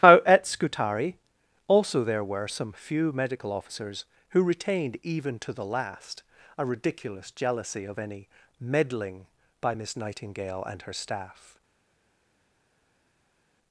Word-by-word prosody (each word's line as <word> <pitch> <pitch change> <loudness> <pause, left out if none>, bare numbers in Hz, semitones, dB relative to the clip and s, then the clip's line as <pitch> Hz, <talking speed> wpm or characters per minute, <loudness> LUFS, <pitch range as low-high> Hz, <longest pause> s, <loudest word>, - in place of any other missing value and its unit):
Now 175 -1 +16
at 190 +1 +9
Scutari 140 - 0 0.5
also, 205 -6 +6
there 110 -2 0
were 100 +1 -4
some 105 - -5
few 155 - -1
medical 130 -5 -2
officers 100 0 -7 0.2
who 180 - +6
retained 175 - 0
even 155 -8 -3
to - - -7
the - - -7
last - - -5 0.3
a 145 - -1
ridiculous 120 - -4
jealousy 115 -5 -3
of 100 +2 -8
any 100 -2 -8 0.3
"meddling" 120 -9 -1 0.3
by 120 - +1
Miss 110 -2 -7
Nightingale 100 -4 -7
and - - -9
her - - -11
staff. - - -8
120 Hz, 125 wpm, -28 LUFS, 100-160 Hz, 0.5 s, Now